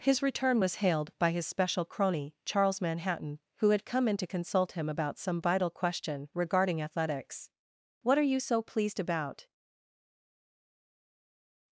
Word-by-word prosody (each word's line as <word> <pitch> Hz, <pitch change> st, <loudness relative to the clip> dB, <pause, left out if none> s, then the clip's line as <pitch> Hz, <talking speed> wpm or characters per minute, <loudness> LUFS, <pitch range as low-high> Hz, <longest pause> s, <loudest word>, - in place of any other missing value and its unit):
His 270 Hz, -1 st, +3 dB
return 260 Hz, -3 st, +3 dB
was 185 Hz, -2 st, +2 dB
hailed 160 Hz, -6 st, +1 dB
by 170 Hz, -1 st, +3 dB
his 170 Hz, -1 st, -2 dB
special 185 Hz, -1 st, 0 dB
crony, 160 Hz, -6 st, -2 dB
Charles 195 Hz, -1 st, +2 dB
Manhattan, 165 Hz, -3 st, -3 dB, 0.2 s
who 210 Hz, -1 st, +5 dB
had 210 Hz, 0 st, +2 dB
come 255 Hz, -1 st, +1 dB
in 210 Hz, -, +2 dB
to 185 Hz, -3 st, -4 dB
consult 180 Hz, +1 st, -1 dB
him 160 Hz, -3 st, -3 dB
about 150 Hz, -1 st, -2 dB
some 175 Hz, -3 st, -3 dB
vital 180 Hz, 0 st, +2 dB
question 155 Hz, -6 st, -3 dB
regarding 175 Hz, -1 st, +2 dB
athletics." 155 Hz, -3 st, -4 dB, 0.5 s
What 270 Hz, +5 st, +5 dB
are 290 Hz, -2 st, +3 dB
you 265 Hz, 0 st, +2 dB
so 245 Hz, -3 st, +1 dB
pleased 210 Hz, -2 st, -2 dB
about 165 Hz, -6 st, -3 dB
180 Hz, 150 wpm, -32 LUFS, 165-205 Hz, 0.5 s, who